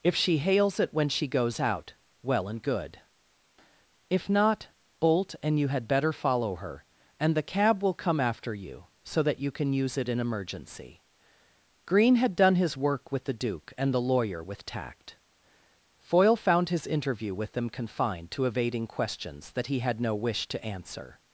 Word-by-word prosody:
If 175 0 +3
she 165 -3 +3
hails 195 +4 +3
it - - +1
when 150 -1 +2
she 145 +2 0
goes 120 -4 0
out, - - -2 0.3
well 95 - 0
and 110 +2 -7
good. - - -4 1.1
If 185 +1 0
not, 210 +2 +3 0.3
Bolt 165 +4 +3
and 150 0 +2
you 145 - +2
had 130 -4 -3
better 140 +5 +2
follow 120 -9 0
her, 90 0 -11 0.3
and 155 +2 +2
the 155 - +1
cab 205 +4 +2
will 195 -2 +3
come 165 -3 -1
after 120 -2 -2
you 100 -3 -13 0.2
so 160 - 0
that 150 -1 0
you 140 +1 -2
can 140 +1 -1
use 135 0 -1
it 125 -2 -2
in 120 0 0
emergency." 110 -6 -7 0.8
Green 215 +7 +6
had 245 -5 +2
done 190 0 +7
his 175 -6 +1
work 140 0 -1
with 135 -2 -3
the 135 - -3
Duke 115 -1 -6
and 135 +1 0
the 125 -1 +1
lawyer 115 -10 0
with 100 +2 -12
tact. - - -11 0.8
Foyle 195 +7 +5
found 175 -5 +3
his 170 -4 -2
interview 130 -10 -2
with 105 +2 -6
them 120 -1 -2
confined 105 -7 -4
to 135 - -2
evading 120 -1 -1
questions 75 -8 -6
that 125 -1 -3
he 135 -2 -1
had 120 -2 -2
no 115 -3 0
wish 110 +1 -2
to - - -6
answer. 100 -5 -10
135 Hz, 185 wpm, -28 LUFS, 115-170 Hz, 1.1 s, done